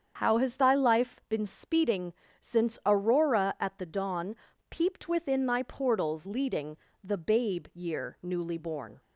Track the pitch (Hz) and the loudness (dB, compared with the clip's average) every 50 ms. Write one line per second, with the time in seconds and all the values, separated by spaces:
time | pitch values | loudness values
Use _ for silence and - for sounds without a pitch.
0 | _ _ _ - 208 214 220 233 262 254 - - 277 262 269 285 269 240 226 233 | _ _ _ -2 0 2 2 2 2 0 2 2 4 4 4 4 4 4 4 4
1 | 247 240 - - _ _ 220 214 214 202 - - - _ 320 330 320 233 202 180 | 2 -2 -6 -20 _ _ -2 -2 0 -2 -2 -2 -2 _ 0 2 2 2 0 -2
2 | 180 175 - _ _ _ _ _ - - - 226 233 233 - - _ 208 208 202 | -4 -8 -10 _ _ _ _ _ -10 0 2 2 2 2 -2 0 _ 2 2 4
3 | 196 220 240 294 311 294 247 202 190 196 - _ 202 190 _ - 185 165 160 196 | 4 4 4 4 4 4 2 2 2 0 -2 _ -4 -6 _ -8 -12 -6 -4 -4
4 | 190 196 185 175 170 196 226 _ - _ _ _ _ _ - - 330 381 - - | -2 -2 -2 -4 -4 -6 -8 _ -16 _ _ _ _ _ -4 -2 -2 -2 -2 -4
5 | - - 339 330 - 277 269 269 262 254 240 247 262 - - - 277 254 226 185 | -4 -2 -2 -2 0 0 0 0 0 0 0 -2 -4 -6 -6 -2 0 0 2 2
6 | 170 151 156 160 156 196 208 254 277 254 190 156 143 151 151 _ _ _ _ _ | 0 -2 -2 -4 -6 -6 -4 -2 -2 -2 -2 -4 -4 -6 -10 _ _ _ _ _
7 | - 185 208 180 156 - 214 240 247 214 185 170 156 - _ 175 175 170 160 139 | -6 -4 -4 -4 0 2 2 2 2 0 -2 -4 -6 -10 _ -8 -6 -4 -4 -4
8 | 127 123 123 _ - 180 180 175 170 165 170 165 151 170 160 143 120 110 - - | -6 -8 -10 _ -6 -4 -4 -2 -2 -4 -6 -4 -4 -6 -6 -6 -8 -10 -14 -20
9 | _ _ _ | _ _ _